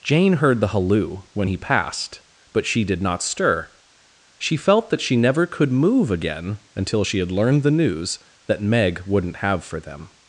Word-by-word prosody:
Jane 180 +6 +4
heard 140 -7 +3
the 105 - +1
halloo 100 -1 0
when 100 -2 -2
he 95 -1 -2
passed, - - -2 0.3
but - - 0
she 115 -2 +1
did 95 -1 -2
not 90 -2 -2
stir. - - 0 0.7
She 160 - -1
felt 205 +8 +3
that - - -1
she 130 - +1
never 130 +9 +4
could 150 -6 -1
move 190 - +3
again 85 +4 -4 0.2
until 100 +2 -1
she 100 - -1
had 90 0 -2
learned 125 +9 +2
the 145 - +4
news 95 - 0 0.3
that - - -1
Meg 100 -5 +1
wouldn't 100 -3 -2
have 100 -4 -1
for - - -9
them. - - -16
105 Hz, 185 wpm, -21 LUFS, 95-145 Hz, 0.7 s, Jane